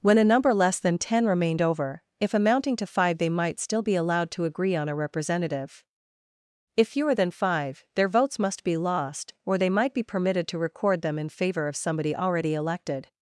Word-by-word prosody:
When 210 +1 +7
a 220 - +7
number 245 +5 +6
less 185 -4 +3
than 175 -1 +1
ten 230 +5 +1
remained 175 -3 +1
over, 160 -3 -1 0.2
if 210 0 -1
amounting 245 +6 +3
to 205 -2 -4
five 175 -2 +1
they 170 -1 +1
might 170 -1 -1
still 220 +1 -1
be 210 -2 +1
allowed 170 -1 0
to 175 -2 -3
agree 180 +3 -1
on 150 -2 -2
a 145 - -3
representative; 150 -1 -4 0.9
if 225 -1 +5
fewer 285 +4 +1
than 190 -7 +2
five, 170 -8 -2
their 195 0 +3
votes 240 +7 +2
must 195 -2 -2
be 175 -3 0
lost, 160 -5 -3
or 190 0 +1
they 185 -1 +3
might 220 +8 +2
be 245 - -1
permitted 190 -5 -1
to 170 - -5
record 165 +2 -1
them 155 -2 -2
in 155 0 -5
favor 175 -2 -2
of 145 - -5
somebody 155 -2 -2
already 170 -4 0
elected. 155 -3 -5
180 Hz, 205 wpm, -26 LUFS, 160-205 Hz, 0.9 s, When